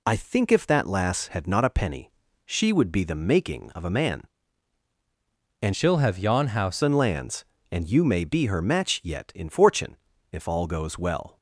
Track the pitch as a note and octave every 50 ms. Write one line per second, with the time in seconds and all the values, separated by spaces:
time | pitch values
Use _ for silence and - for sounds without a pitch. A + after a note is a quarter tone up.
0 | _ G#2+ A2+ - - - - B3 B3 - A#3 G3 - - D3+ D3 - D#2+ F#2+ F#2+
1 | F2+ F2+ F2+ - - - - F2+ D2 F2 F#2+ G#2+ B2+ B2 _ - G#2+ E2+ C#2 C2
2 | - _ _ _ _ _ _ _ _ - - - A3 A3 G#3+ F3 A#2+ F2 E2 G2
3 | F2+ D#2 D#2+ D#2 D#2+ F#2 C#3+ F#3 E3 - D#2 A1+ - - - F2 E2 E2+ F#2 B2+
4 | D#3+ B2+ D2+ A#1+ - _ _ _ _ _ _ _ _ _ _ _ _ _ _ _
5 | _ _ _ _ _ _ _ _ _ _ _ _ - G2+ F#2+ - - E3+ F#3 D#3
6 | C#3 A2+ F2+ F#2 G2 G#2 A2+ C3+ D3 C3 G#2 A#2 G2 F#2+ - - D3+ C#3+ C#3+ C#3+
7 | C3+ A2 E2 C#2 B1+ A#1 - - - _ _ _ _ _ - F2 E2 D#2+ G#2+ D#3
8 | F3 C#3 G2 F2 E2+ D2 - E3 D3+ G#2+ F#2+ E2 E2 G#2+ D#3+ F#3 F#3+ - - -
9 | - E2+ D2+ C#2+ - - _ - E2 D#2+ - - G3 G#3 - - - - - _
10 | _ _ _ _ _ _ - D#2+ - F2 E2 E2+ E2+ D#2+ E2+ D#2+ D#2 D#2 - -
11 | F2 F2 E2 - - - _ _